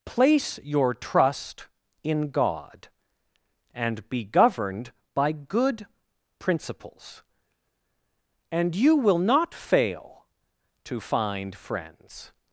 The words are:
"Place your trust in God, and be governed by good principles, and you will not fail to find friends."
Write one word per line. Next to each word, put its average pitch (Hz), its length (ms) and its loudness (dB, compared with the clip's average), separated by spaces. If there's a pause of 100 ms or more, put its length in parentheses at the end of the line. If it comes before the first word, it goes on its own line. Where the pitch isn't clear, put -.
"Place 285 580 2
your 143 300 2
trust - 720 0 (360)
in 151 280 -2
God, 95 580 -4 (840)
and 117 360 -4
be 123 140 -4
governed 117 680 2 (220)
by 147 180 2
good 208 560 -4 (520)
principles, - 840 -6 (1300)
and 170 240 -2
you 277 200 4
will 214 240 4
not 254 340 2
fail - 720 -2 (580)
to 120 160 -8
find 101 580 -4
friends." - 760 -12 (220)